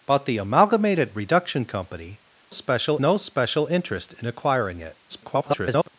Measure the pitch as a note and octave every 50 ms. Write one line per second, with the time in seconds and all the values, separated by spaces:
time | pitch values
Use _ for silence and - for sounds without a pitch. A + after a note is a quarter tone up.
0 | _ - C#3 C#3 - - A#2+ G#2 G2 G2 B2 D#3 G3+ G3+ A#3 G#3+ G#3 G#3 G3 E3
1 | C3+ G2 - G#2+ G#2 F#2+ D#3+ F3+ F3 - - C#3+ A#2 - - G2 F2+ - - E2
2 | E2 F2 G#2 - _ _ _ _ _ _ - - - - B2+ A2+ - - D3+ C#3+
3 | C3+ D3+ G3 G3+ - - _ C#3+ B2 A2+ - D#3 D3+ C#3 E3+ F3+ F3 - G#2 F2+
4 | - - - - A#2 A#2 A#2 - - D3 C3+ B2+ A2 F#2+ F2 F2 E2 D#2+ - _
5 | _ _ - - - - - C3+ - - C#3 - F#2+ F2 - D3 E3+ - _